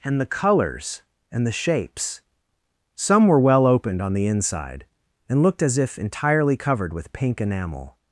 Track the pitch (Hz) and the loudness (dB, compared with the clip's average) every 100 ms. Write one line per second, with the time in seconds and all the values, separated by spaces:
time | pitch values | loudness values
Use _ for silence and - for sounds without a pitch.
0 | 139 135 131 - 196 196 85 62 - - | -2 -2 -2 -2 2 2 0 -6 -12 -14
1 | _ _ _ 117 120 - - 151 90 - | _ _ _ -4 -2 -2 -2 -2 -4 -10
2 | - - _ _ _ _ _ _ _ - | -10 -12 _ _ _ _ _ _ _ -12
3 | - 208 208 147 131 131 131 127 110 92 | 2 4 6 6 6 6 4 2 0 -4
4 | 98 98 101 104 98 87 67 65 - _ | -2 0 0 0 -2 -6 -10 -14 -18 _
5 | _ _ _ 135 175 180 147 127 131 - | _ _ _ 2 2 2 -2 0 -2 -4
6 | 107 - 147 151 143 131 143 127 90 82 | -8 -4 0 2 2 0 -2 -2 -2 -6
7 | - - 131 117 104 98 90 69 67 _ | -10 -6 -4 -2 -4 -4 -6 -8 -14 _
8 | _ | _